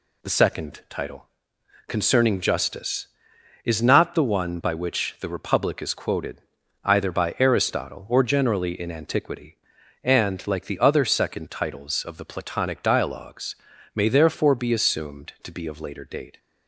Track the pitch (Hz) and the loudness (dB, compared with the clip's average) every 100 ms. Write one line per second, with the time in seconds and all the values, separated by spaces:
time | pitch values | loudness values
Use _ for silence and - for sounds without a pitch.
0 | _ _ - - 107 - 78 - _ - | _ _ -6 4 4 4 -8 -10 _ -8
1 | 73 69 _ _ _ _ _ _ - 110 | -8 -10 _ _ _ _ _ _ -6 -2
2 | - 127 117 98 98 90 - - - - | 2 4 4 2 0 0 -2 -6 -8 -8
3 | - _ _ _ _ _ - 110 120 139 | -10 _ _ _ _ _ -2 2 6 6
4 | 170 - 127 101 87 87 87 82 87 - | 6 2 2 2 0 -2 -2 -2 -4 -4
5 | - - 87 85 - 113 92 82 - - | -8 -6 -6 -6 0 0 2 -4 -8 -6
6 | - 92 69 - _ _ _ _ - 101 | -2 -2 -2 -10 _ _ _ _ 2 2
7 | 92 87 85 - 131 117 - 71 69 80 | 2 0 -2 2 2 2 0 -6 -8 -14
8 | 101 123 123 143 131 101 90 90 85 82 | 0 0 2 0 0 0 -2 -4 -8 -8
9 | 76 - - 73 76 _ _ _ _ _ | -4 -6 -4 -12 -12 _ _ _ _ _
10 | 123 131 104 92 - 95 - 98 127 151 | 2 4 2 -2 -2 -2 -2 2 4 4
11 | 123 - 95 85 80 - 82 67 71 - | 0 0 -2 -4 -10 -4 -4 -4 -8 -6
12 | - 80 - - - - 90 85 110 123 | -6 -10 -10 -10 -8 -4 -4 -2 2 2
13 | 82 62 60 - - - _ - - - | 2 -4 -12 -14 -14 -14 _ -20 -10 0
14 | 107 127 160 - 151 127 123 113 - - | 4 6 4 4 2 2 0 0 0 -2
15 | 76 71 71 _ - 85 80 76 78 71 | -6 -10 -14 _ -12 -8 -8 -6 -8 -8
16 | 69 76 65 _ _ _ | -10 -10 -10 _ _ _